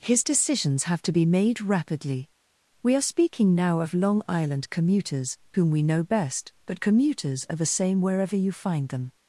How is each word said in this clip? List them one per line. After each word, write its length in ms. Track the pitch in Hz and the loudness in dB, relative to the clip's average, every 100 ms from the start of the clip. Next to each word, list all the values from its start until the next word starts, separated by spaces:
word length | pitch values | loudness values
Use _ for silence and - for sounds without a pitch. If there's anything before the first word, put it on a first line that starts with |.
His 200 | - 240 | 2 0
decisions 600 | - 285 - 269 147 139 | 2 0 0 0 0 -2
have 180 | 170 170 | -2 -2
to 80 | - | 0
be 160 | 170 165 | 2 4
made 340 | 180 214 233 | 4 2 0
rapidly. 680 | 196 190 - 151 143 131 135 _ _ _ _ _ | 0 -2 -2 -6 -4 -6 -8 _ _ _ _ _
We 140 | 240 269 | 0 0
are 60 | |
speaking 520 | - - 339 - 202 | 0 2 0 4 4
now 280 | 175 180 165 | 4 2 0
of 100 | 165 | 0
Long 300 | 180 196 208 - | 0 2 0 -2
Island 400 | 170 151 139 - | -2 -2 -4 -4
commuters, 680 | - 170 202 - 139 131 - - | -2 2 2 0 -6 -6 -10 -6
whom 180 | - 165 | 0 2
we 120 | 156 | 2
know 200 | 151 160 | 2 0
best; 480 | 165 220 143 - - _ | 0 -2 -2 -6 -12 _
but 160 | - 185 | -12 -4
commuters 640 | 208 220 294 - 143 131 - | 2 4 2 0 -4 -6 -6
are 60 | |
the 100 | 165 | -4
same 360 | 160 - 185 190 | -2 0 0 0
wherever 340 | 185 190 190 | 0 0 -2
you 160 | 202 190 | 0 -2
find 380 | 175 202 160 135 | -4 -4 -4 -4
them. 240 | 131 127 _ | -6 -8 _